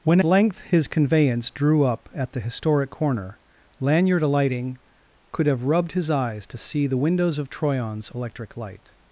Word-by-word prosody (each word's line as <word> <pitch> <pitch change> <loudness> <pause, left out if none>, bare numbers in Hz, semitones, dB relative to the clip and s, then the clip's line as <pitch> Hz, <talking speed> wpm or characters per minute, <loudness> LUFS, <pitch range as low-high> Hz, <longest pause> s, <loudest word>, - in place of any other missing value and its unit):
When 165 +2 +5
length 195 +4 +4
his 165 -5 +2
conveyance 140 -6 +2
drew 145 +3 +2
up 120 -4 -2
at 130 -4 -5
the - - -4
historic 140 +4 -1
corner, 115 -10 -3 0.4
Lanyard 170 +6 +3
alighting 135 -4 0 0.5
could 160 - -1
have 135 -4 +1
rubbed 165 +5 +1
his 175 -4 -1
eyes 120 -8 -2
to 120 - -11
see 145 +3 -1
the 135 -2 -1
windows 165 +2 +1
of 140 -3 -5
Troyon's 120 -9 -3
electric 120 -2 -9
light. 110 -5 -13
140 Hz, 165 wpm, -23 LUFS, 125-160 Hz, 0.5 s, When